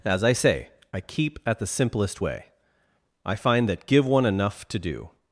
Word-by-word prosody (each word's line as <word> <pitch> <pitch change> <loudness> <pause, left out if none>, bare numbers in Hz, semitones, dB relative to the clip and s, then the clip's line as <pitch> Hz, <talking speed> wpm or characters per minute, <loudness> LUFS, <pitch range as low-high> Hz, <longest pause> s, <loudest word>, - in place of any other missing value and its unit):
As 95 +3 0
I 120 +2 +6
say, - - +2 0.2
I 95 - -5
keep 150 +10 -4
at 115 -2 -1
the 105 - -5
simplest 110 -4 -1
way. - - -4 0.8
I 95 - -2
find 120 0 +2
that 95 -3 -4
give 140 0 +5
one 130 -1 +4
enough 100 -1 -1
to - - -4
do. - - -8
115 Hz, 190 wpm, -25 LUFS, 100-130 Hz, 0.8 s, I